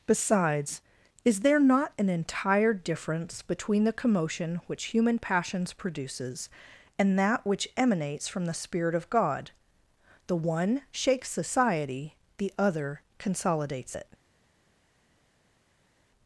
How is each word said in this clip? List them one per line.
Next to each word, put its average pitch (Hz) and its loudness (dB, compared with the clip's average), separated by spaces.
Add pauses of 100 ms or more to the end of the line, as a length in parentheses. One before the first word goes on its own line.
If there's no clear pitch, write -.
Besides, 165 2 (420)
is 202 4
there 285 6
not 269 6
an 202 2
entire 196 2
difference 165 -4
between 208 0
the 220 2
commotion 170 -2
which - -8
human 226 2
passions 180 -2
produces 135 -8 (480)
and 196 4
that 196 2
which 196 -2
emanates 165 0
from 180 -6
the 165 -4
Spirit 170 -2
of 165 -4
God? 143 0 (760)
The 180 0
one 170 0 (100)
shakes - 0
society, 156 -2 (220)
the 196 -4
other 156 0 (160)
consolidates 151 -4
it. - -12 (2250)